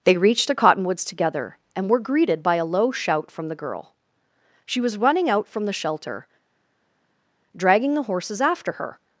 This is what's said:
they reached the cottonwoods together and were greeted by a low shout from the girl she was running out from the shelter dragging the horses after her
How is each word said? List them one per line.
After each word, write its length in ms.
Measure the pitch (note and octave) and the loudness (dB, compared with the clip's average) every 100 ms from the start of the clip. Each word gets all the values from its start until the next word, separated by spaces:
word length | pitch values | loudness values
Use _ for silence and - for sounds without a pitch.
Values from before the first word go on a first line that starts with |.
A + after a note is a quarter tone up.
they 140 | - F3+ | 4 4
reached 300 | G3 A#3 - | 4 2 0
the 80 | |
cottonwoods 500 | C#4 G#3+ G3 F#3 F3+ | 4 4 4 0 -4
together 520 | - E3+ E3 D#3+ A2 - _ | -6 -2 -2 -2 -8 -12 _
and 160 | - F#3+ | -6 0
were 80 | A#3+ | 0
greeted 440 | G#3+ C#4+ E4 D#3+ | 0 0 2 0
by 140 | E3+ E3+ | 0 0
a 100 | E3 | 0
low 260 | F3+ A#3+ | 0 0
shout 380 | B3 - D#3 - | -2 -2 -2 -4
from 180 | - D#3+ | -10 -8
the 80 | D#3 | -8
girl 380 | D3 F2+ - _ _ _ _ _ _ _ | -8 -10 -12 _ _ _ _ _ _ _
she 160 | - B3+ | -8 -2
was 160 | A#3+ G#3 | -2 2
running 320 | B3 E4+ E4 | 2 2 2
out 200 | G#3 - | 0 -2
from 180 | A3 G#3 | -4 -4
the 60 | |
shelter 560 | F#3+ E3 D#3 - G2+ - _ _ _ _ _ _ _ _ _ _ _ _ F3 | -2 -4 -4 -8 -10 -12 _ _ _ _ _ _ _ _ _ _ _ _ 0
dragging 400 | F#3 G#3 C4+ D4 | 4 4 2 -2
the 80 | |
horses 360 | A#3 F3+ - G3+ | -2 -4 -4 -2
after 340 | C#4+ F4 - | -2 0 -6
her 260 | - D#3+ - _ _ | -6 -10 -10 _ _